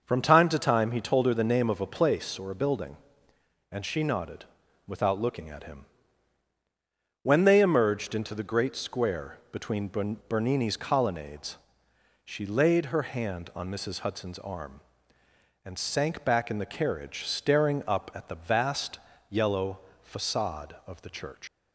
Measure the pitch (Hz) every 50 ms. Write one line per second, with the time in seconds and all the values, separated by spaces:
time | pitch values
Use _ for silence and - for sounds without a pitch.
0 | _ - 123 131 - - 160 160 175 165 160 147 - 143 120 113 110 113 120 120
1 | - - - 131 123 127 117 113 110 113 120 127 123 113 104 90 98 - - -
2 | 165 151 117 85 - - - - 98 95 98 95 139 143 139 101 87 69 71 -
3 | - _ _ _ _ _ _ _ _ _ _ _ _ _ - 101 98 - - 160
4 | 156 151 123 95 82 71 82 - - - _ _ _ _ _ _ _ - 98 -
5 | - 98 98 98 113 120 - - 78 78 76 73 - - 73 71 73 _ _ _
6 | _ _ _ _ _ _ _ _ _ _ _ _ _ _ _ _ _ _ _ _
7 | _ _ _ _ _ 123 143 160 190 196 196 202 202 180 160 127 113 104 104 104
8 | - - - 107 107 - 110 104 104 90 110 117 123 135 - - - - - 127
9 | 120 107 90 80 69 - - - _ _ - 107 - - 113 104 101 95 - 110
10 | 101 104 110 - - _ 117 110 113 123 139 139 120 107 - - - - 147 135
11 | 123 104 87 80 73 73 73 73 - - - - _ _ _ _ _ _ _ _
12 | _ _ _ _ _ - - - 104 98 104 123 151 170 170 170 160 131 139 156
13 | 131 - - 127 117 104 92 87 85 - - 87 90 92 101 98 - 101 90 -
14 | - 104 92 - - 90 90 - - 98 92 85 76 69 67 71 _ _ _ _
15 | _ _ _ _ _ _ _ _ _ _ _ _ _ 95 90 - - - - 139
16 | 143 160 160 - - 131 120 117 120 - 113 104 98 - - - 160 139 92 76
17 | 71 73 - - - - - - - - 143 151 151 147 143 143 - - 101 95
18 | - - - - - - 87 82 82 - 110 113 127 139 143 - - - - -
19 | - - - _ _ _ 101 107 110 104 101 95 95 98 95 - - - - _
20 | _ - - 104 - - - 120 107 92 78 76 73 76 - - _ - 90 -
21 | - - - - - 71 67 _ - - _ _ _ _